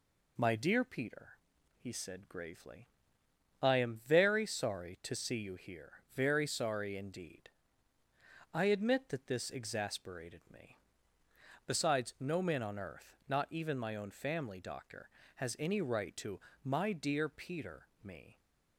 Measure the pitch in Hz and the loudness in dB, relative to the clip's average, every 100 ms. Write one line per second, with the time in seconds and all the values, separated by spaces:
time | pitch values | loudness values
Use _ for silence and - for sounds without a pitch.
0 | _ _ _ - 117 110 147 233 247 - | _ _ _ 0 2 2 2 2 0 -6
1 | 113 - - - _ _ _ _ 123 113 | -8 -10 -20 -20 _ _ _ _ -8 -6
2 | - 92 101 92 82 90 - - 120 _ | -8 -10 -10 -8 -8 -10 -16 -18 -20 _
3 | _ _ _ _ _ _ 135 131 120 113 | _ _ _ _ _ _ 4 6 4 -2
4 | 127 160 196 214 214 - 120 95 87 95 | 8 8 8 4 0 0 0 0 -6 -10
5 | - 131 - 120 101 92 - 82 - - | -6 -4 -2 -2 -2 -8 -10 -12 -14 -20
6 | _ - 135 147 147 - 113 107 101 98 | _ 0 2 4 0 0 0 0 -2 -4
7 | 101 95 85 - - _ _ _ _ _ | -6 -10 -12 -14 -20 _ _ _ _ _
8 | _ _ - - - 160 196 202 220 262 | _ _ -20 -20 -6 2 4 4 4 2
9 | - 135 - 123 - 131 107 110 104 - | 2 -6 -2 -2 0 -6 -2 -2 -2 -4
10 | 95 87 85 87 _ - - - _ _ | -8 -10 -12 -14 _ -20 -20 -20 _ _
11 | _ _ _ _ - - - 131 170 139 | _ _ _ _ -20 -18 -4 2 4 4
12 | 120 - 135 170 185 143 107 101 90 64 | 2 -4 0 2 2 2 0 -2 -6 -8
13 | - - - 139 - 165 156 131 110 107 | -18 -20 -2 0 0 -4 -2 -2 -2 -4
14 | 101 - 139 165 123 95 92 69 - - | -6 -4 -2 -2 -4 -8 -8 -8 -10 -16
15 | - - - - 127 - 156 208 143 110 | -16 -20 -20 -6 -4 -2 0 0 2 0
16 | 90 - 107 92 - - 131 139 208 170 | 0 -6 -6 -8 -12 -10 -2 0 0 0
17 | 143 143 151 - - 175 98 69 - _ | 0 0 0 -4 -8 -8 -8 -12 -20 _
18 | 98 80 - - _ _ _ | -14 -14 -16 -20 _ _ _